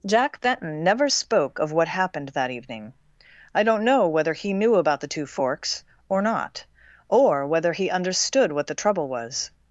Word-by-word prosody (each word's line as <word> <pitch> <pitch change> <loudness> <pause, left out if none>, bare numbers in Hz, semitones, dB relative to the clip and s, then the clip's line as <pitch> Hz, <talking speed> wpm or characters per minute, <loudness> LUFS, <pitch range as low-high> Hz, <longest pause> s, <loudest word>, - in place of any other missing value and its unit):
Jack 230 +8 +1
Benton 165 -11 -2
never 240 +10 +3
spoke 225 - +1
of 155 0 -2
what 165 +1 +2
happened 180 -6 -3
that 130 -2 -2
evening. 115 -3 -12 0.6
I 205 - +4
don't 220 -1 +2
know 265 +4 +4
whether 160 0 0
he 200 +6 -5
knew 220 +4 +3
about 155 -5 +2
the 145 - -8
two 150 +1 -5
forks, 135 - -3 0.2
or 195 0 0
not; 220 +3 -3 0.4
or 140 - +4
whether 165 +3 +1
he 185 +3 -2
understood 185 - +1
what 145 0 -3
the 155 - -6
trouble 175 -4 0
was. 125 0 -5
165 Hz, 180 wpm, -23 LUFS, 145-210 Hz, 0.6 s, I